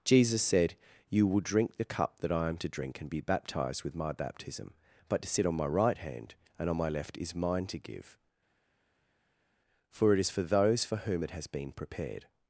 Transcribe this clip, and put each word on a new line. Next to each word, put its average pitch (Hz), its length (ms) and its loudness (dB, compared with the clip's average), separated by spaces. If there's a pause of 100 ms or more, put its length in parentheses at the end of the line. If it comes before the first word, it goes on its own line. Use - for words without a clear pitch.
Jesus 117 380 6
said, 85 340 4 (340)
"You 104 180 6
will 98 140 2
drink 107 340 0
the 113 100 -4
cup - 340 -2
that 82 120 -2
I 82 180 0
am 82 100 -4
to 82 100 -6
drink 67 320 -8
and 76 80 -10
be 78 120 -6
baptized 71 640 -4
with 76 100 -6
my 80 180 -4
baptism, - 640 -10 (340)
but - 140 0
to - 60 -10
sit 98 180 0
on 82 100 0
my 78 100 0
right 98 320 2
hand 58 360 -12 (240)
and 82 120 -2
on 82 60 0
my 82 120 -2
left 76 300 -6
is 85 160 -8
mine 90 340 -2
to - 100 -8
give; - 380 -14 (1700)
for 107 240 4
it 95 40 4
is 95 120 2
for 101 120 -2
those 104 420 2
for - 120 -4
whom 95 260 -4
it 78 100 -6
has 80 140 -10
been 69 260 -8
prepared." - 540 -10 (240)